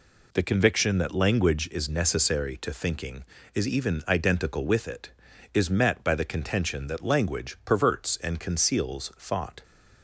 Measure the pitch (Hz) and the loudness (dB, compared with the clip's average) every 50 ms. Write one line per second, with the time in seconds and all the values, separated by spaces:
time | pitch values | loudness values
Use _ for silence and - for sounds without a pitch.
0 | _ _ _ _ - _ _ - - - 107 98 90 113 - - - 107 98 92 | _ _ _ _ -20 _ _ -2 0 2 2 6 6 4 4 4 0 2 2 2
1 | 82 73 76 95 95 101 113 120 92 85 78 76 78 - - 85 71 69 76 85 | 0 0 0 2 2 4 4 4 4 4 4 2 -2 -6 -6 -6 -4 -4 -2 0
2 | 85 - - 80 - - 80 73 71 69 65 - - - - - - 87 78 73 | 0 0 2 2 2 2 0 0 -2 -4 -8 -8 -8 -10 -8 -4 -4 -4 -4 -4
3 | 76 65 64 65 - _ - - - - _ 107 101 - - 139 127 110 85 78 | -8 -10 -10 -12 -16 _ -20 -20 -20 -6 _ -2 -2 0 -2 0 0 0 -2 -2
4 | - - 92 90 82 98 90 85 - 76 - 73 67 76 110 117 - 73 64 - | 0 0 0 2 4 2 2 2 0 -2 -2 -2 0 2 0 0 0 -6 -12 -12
5 | - - _ _ _ - - - - - - 104 95 80 92 107 123 117 - - | -16 -20 _ _ _ -20 -20 -20 -20 -2 0 0 2 4 2 4 4 2 0 0
6 | - 87 80 76 76 - - 80 73 - - 101 85 - - 69 69 71 80 - | 0 0 0 0 -2 -4 -4 -6 -4 -2 -2 -2 -2 -2 -4 -6 -6 -6 -8 -6
7 | - 110 139 151 113 82 71 60 62 - - _ _ - 110 98 139 123 76 - | 0 0 2 2 2 0 -4 -6 -8 -10 -16 _ _ 0 2 4 4 2 2 0
8 | - - - - - 85 85 80 - 92 87 82 - - 135 107 71 64 67 69 | -4 -6 -6 -4 -4 -4 -4 -4 -4 -4 0 0 0 2 2 0 -2 -2 -4 -6
9 | - - - _ - - - 95 78 - - - - _ _ - _ - - _ | -8 -8 -10 _ -6 -4 -4 -4 -4 -8 -12 -18 -20 _ _ -20 _ -20 -20 _